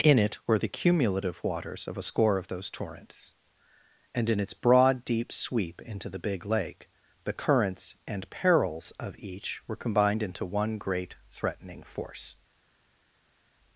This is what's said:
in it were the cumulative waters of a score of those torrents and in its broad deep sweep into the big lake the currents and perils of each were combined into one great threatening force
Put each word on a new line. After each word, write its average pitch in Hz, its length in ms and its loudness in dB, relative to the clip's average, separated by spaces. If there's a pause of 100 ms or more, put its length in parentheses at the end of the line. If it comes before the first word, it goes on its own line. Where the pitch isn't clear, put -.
in 147 140 8
it 104 300 2
were 113 100 4
the 104 100 0
cumulative 101 760 0
waters 85 440 -4
of 98 80 -8
a 101 60 -6
score 107 380 2
of 90 80 -8
those 92 240 -6
torrents - 640 -10 (800)
and 117 160 0
in 101 80 2
its 101 160 -2
broad 127 500 6
deep 117 260 -2
sweep 92 480 -2
into 101 300 -8
the 90 80 -8
big 95 260 -4
lake 95 460 -2 (340)
the 107 100 -4
currents 110 640 0 (100)
and 95 240 -6
perils 107 580 2 (100)
of 101 200 -6
each 98 480 -8
were 113 80 -4
combined 107 480 2
into 92 200 -4
one 104 360 -2
great 92 380 -4 (120)
threatening 85 540 -6
force - 540 -6 (1400)